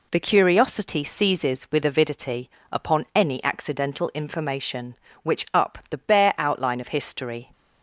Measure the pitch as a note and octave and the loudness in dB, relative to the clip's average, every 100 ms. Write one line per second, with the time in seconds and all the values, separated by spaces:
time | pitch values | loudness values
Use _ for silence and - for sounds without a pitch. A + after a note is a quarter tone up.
0 | _ E3+ - G3+ F#3 F3+ - - - D3+ | _ -2 4 4 6 4 4 2 -2 -2
1 | C#3+ - G3+ F#3 C#3 C3 - D#3 D3 C#3 | 0 2 2 2 0 -2 0 0 2 2
2 | D3+ C#3+ - A#2+ B2+ _ _ - - D#3 | 0 -2 -4 -4 -8 _ _ -8 0 -2
3 | D#3+ A3 E3+ B2+ C#3+ - - C#3+ C#3 C#3 | 2 0 2 0 -4 -4 -6 -2 -4 -2
4 | F3 D#3 D3 E3 D3+ C3+ - B2+ B2 B2 | -4 -4 -6 -4 -4 -4 -6 -8 -10 -16
5 | _ - D#3+ D#3+ - F3+ - - _ D3 | _ -8 -2 -2 0 0 0 -6 _ -10
6 | - G3+ G3+ - D3 - C3 B2 A#2+ D3 | 2 4 4 2 -2 0 -2 -2 -4 -4
7 | - - B2 A#2 A#2+ _ _ _ | -4 -6 -8 -10 -12 _ _ _